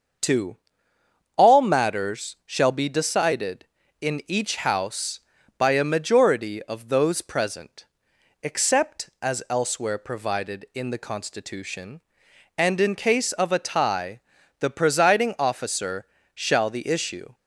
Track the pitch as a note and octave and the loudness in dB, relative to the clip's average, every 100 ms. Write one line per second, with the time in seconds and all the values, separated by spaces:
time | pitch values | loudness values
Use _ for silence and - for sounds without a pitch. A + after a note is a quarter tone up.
0 | _ _ - B2+ F#2 - _ _ _ _ | _ _ 0 0 -2 -10 _ _ _ _
1 | _ _ _ - G3+ C4+ A#3+ C#3+ A2+ G#2 | _ _ _ 6 8 8 6 2 2 -2
2 | G2 G#2+ - - _ - C3 C3 C#3 C#3+ | -4 -6 -12 -16 _ 0 2 2 -4 -2
3 | D#3 G3+ E3 C3 G2+ F#2 _ _ _ _ | -2 0 0 -2 -6 -8 _ _ _ _
4 | D3+ D3 - G3 G#3+ - C3 G2 G2 - | -6 -6 -4 -4 -2 -4 -2 0 -2 -6
5 | - - _ _ _ _ C3 C#3 D3 D#3+ | -8 -10 _ _ _ _ 2 4 2 -2
6 | D#3 A#3 A#3 B2 G#2+ G#2 - A2+ A2+ C3 | 4 6 6 4 -2 -10 -10 -12 -2 2
7 | D#3 F3 - C#3 G#2+ F2+ D#2+ - _ _ | 2 0 -4 -4 -4 -6 -16 -20 _ _
8 | _ _ _ _ D3 - - C4 D4+ - | _ _ _ _ -8 -2 2 2 0 -6
9 | - _ C3 B2+ - B2 B2 - A2+ G#2 | -16 _ -6 -6 -2 -2 -2 -4 -4 -4
10 | - A#2 A2 G2+ G2 G2 - C3 B2+ A#2+ | -6 -6 -2 -2 -4 -10 -10 -8 -6 -8
11 | - G#2+ - G#2+ - G2 F#2 - F#2 D3+ | -8 -10 -8 -14 -12 -12 -10 -12 -12 -18
12 | _ _ _ _ _ - F3 F#3 G3+ G3 | _ _ _ _ _ -2 0 2 0 0
13 | A#3 A#3+ - - F3+ F3+ - E3 B2+ F#2+ | 2 2 0 -2 0 0 -2 0 0 0
14 | F2+ A2+ _ _ _ _ C#3 - D#3+ C#3+ | -6 -12 _ _ _ _ -4 2 2 6
15 | E3+ G#3 A#3 F#3 C3+ B2 A#2+ - F#2+ F#2+ | 6 6 2 0 -2 -2 -6 -6 -6 -8
16 | - _ _ - - C3 A2 A#2+ - D#3+ | -12 _ _ -10 2 2 2 -4 -4 -4
17 | - F2+ - _ | -4 -10 -14 _